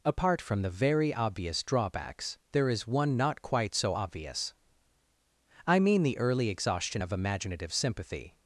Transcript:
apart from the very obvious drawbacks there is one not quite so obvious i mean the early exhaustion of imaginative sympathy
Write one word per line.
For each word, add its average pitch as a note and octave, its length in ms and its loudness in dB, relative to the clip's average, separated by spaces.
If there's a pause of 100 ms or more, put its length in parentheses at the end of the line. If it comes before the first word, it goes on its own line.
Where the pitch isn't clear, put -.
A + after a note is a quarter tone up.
apart F3 380 2
from G2+ 220 -2
the F#2+ 80 0
very D3 420 2
obvious F#2+ 480 -2
drawbacks F2+ 760 -4 (140)
there C#3 160 2
is A2+ 180 -2
one C#3 280 2
not C3 280 0
quite A#2 320 0
so G2 180 0
obvious E2+ 600 -6 (1120)
i F3+ 120 6
mean G3 240 6
the C3+ 140 2
early B2 300 2
exhaustion G2 560 -2
of F#2 120 -2
imaginative F#2 600 -2
sympathy - 600 -4 (120)